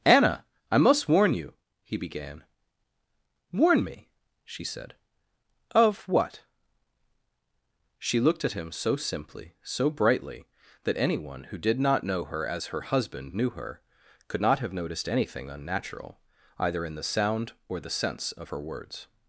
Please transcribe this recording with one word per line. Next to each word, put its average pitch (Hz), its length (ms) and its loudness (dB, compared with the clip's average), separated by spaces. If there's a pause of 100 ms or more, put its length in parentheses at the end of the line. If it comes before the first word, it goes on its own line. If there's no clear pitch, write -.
"Anna, 240 400 6 (260)
I 113 80 6
must 226 280 4
warn 170 280 6
you," 80 180 -8 (300)
he - 120 -6
began. 76 480 -8 (1080)
"Warn 294 300 4
me?" - 260 -10 (340)
she - 200 -12
said. - 320 -10 (760)
"Of 220 360 4
what?" - 340 2 (1600)
She - 200 0
looked 147 240 2
at - 100 -2
him 82 180 -6
so 117 240 -2
simply, - 680 -8
so - 300 -2
brightly, - 560 0 (380)
that 71 120 0
anyone 78 480 -2
who - 140 -10
did 113 200 2
not 139 240 2
know 92 220 -2
her 78 220 -4
as 82 200 -6
her 78 140 -6
husband 76 540 -4
knew 117 180 0
her 57 300 -12 (480)
could 90 140 -2
not 120 180 4
have 101 160 -6
noticed 82 340 -4
anything 87 400 -2
unnatural, 73 720 -8 (380)
either 87 260 0
in 78 100 -6
the 78 80 -8
sound 110 500 -2 (140)
or 90 140 -4
the 82 100 -12
sense - 420 -4
of - 180 -12
her 71 120 -6
words. 73 460 -10 (220)